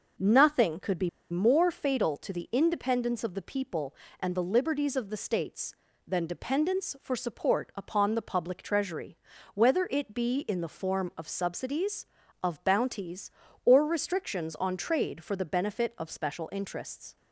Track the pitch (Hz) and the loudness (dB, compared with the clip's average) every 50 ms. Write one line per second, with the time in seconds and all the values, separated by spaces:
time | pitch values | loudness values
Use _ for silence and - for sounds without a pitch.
0 | _ _ _ - 190 196 226 254 294 302 - - 220 170 156 - - - 190 156 | _ _ _ -2 2 4 6 8 6 6 6 4 2 2 2 -4 -2 -2 0 0
1 | 190 175 _ _ _ _ 175 175 196 226 269 320 349 359 - - - 277 269 254 | 0 -2 _ _ _ _ -2 2 4 6 6 6 4 2 0 0 0 0 2 2
2 | 208 160 147 - - - 185 175 - _ - 262 311 339 339 269 - 262 254 254 | 2 0 0 -2 -6 -6 -6 -6 -4 _ 0 2 2 2 2 0 0 0 0 0
3 | 233 240 240 220 - 208 170 185 - - - 170 156 _ - 160 147 135 _ - | 0 -2 -2 -2 -4 -4 -6 -6 -10 -6 -6 -6 -4 _ -4 -4 -4 -4 _ -16
4 | - - - _ - 180 180 180 175 180 208 240 247 311 302 285 285 285 254 269 | -20 -20 -10 _ -4 -2 0 -2 -2 2 2 2 2 2 0 0 -2 0 -2 -4
5 | 220 190 214 - - - 233 196 156 - _ - - - _ _ _ _ _ _ | -4 -4 -8 -10 -4 -2 -2 -2 -2 -4 _ -10 -12 -12 _ _ _ _ _ _
6 | _ - 185 180 170 156 170 - - - 262 294 311 349 370 381 - - - 277 | _ -4 -2 -2 -2 -2 -6 -8 -4 -2 0 0 2 0 0 -2 -4 -6 -12 -14
7 | _ - 262 - - 240 - - - 277 208 147 - - _ - - - - 208 | _ -6 -6 -4 -4 -8 -8 -2 0 2 2 2 0 -6 _ -12 -12 -2 0 2
8 | 202 208 220 226 - - - 185 156 175 180 - - - 208 208 202 185 170 147 | 2 2 2 -2 -4 -2 -4 -4 -2 -2 -8 -8 -4 0 0 0 0 0 -6 -8
9 | 113 - - _ _ _ - - - - _ 196 220 247 269 359 370 - - 285 | -8 -10 -14 _ _ _ -20 -20 -20 -12 _ 4 4 4 4 2 0 0 -2 -4
10 | 285 - 208 240 233 240 247 277 - - 190 180 165 160 - - - 185 190 190 | -4 -4 -4 -2 -2 0 0 -2 -2 -2 -2 -2 -4 -6 -6 -4 -2 0 0 0
11 | 185 175 _ - 156 - - - 180 175 175 - - 233 285 311 370 415 - - | -2 -4 _ -10 -10 -10 -6 -2 -2 -2 -2 -4 -6 -4 -2 -2 -2 -4 -4 -8
12 | - _ _ _ _ _ _ _ - 180 160 - _ 190 190 208 247 254 - - | -14 _ _ _ _ _ _ _ -4 -4 -4 0 _ 2 2 2 2 -2 -4 -6
13 | 185 170 175 190 - - _ _ - - - _ _ 247 247 277 302 302 339 311 | -8 -8 -10 -12 -14 -18 _ _ -20 -20 -20 _ _ 8 8 8 8 4 0 -2
14 | - - 349 381 - - - 185 160 160 165 - - 185 185 175 - - 220 302 | -2 -2 -2 -2 -2 -2 -4 -4 -4 -4 -4 -2 -2 -2 -2 -4 -2 -2 0 0
15 | 214 143 143 165 - - 202 175 180 151 - 180 185 208 - - 233 233 _ - | 0 -2 -4 -10 -6 -6 -4 -4 -2 0 0 0 0 0 -2 -2 -2 -4 _ -8
16 | 165 - - - 160 147 - - 165 - - 196 196 - - 143 123 - - - | -10 -10 -6 -4 -4 -4 -4 -6 -8 -6 -6 -6 -6 -6 -6 -10 -10 -10 -14 -16
17 | - - - _ _ _ | -18 -20 -20 _ _ _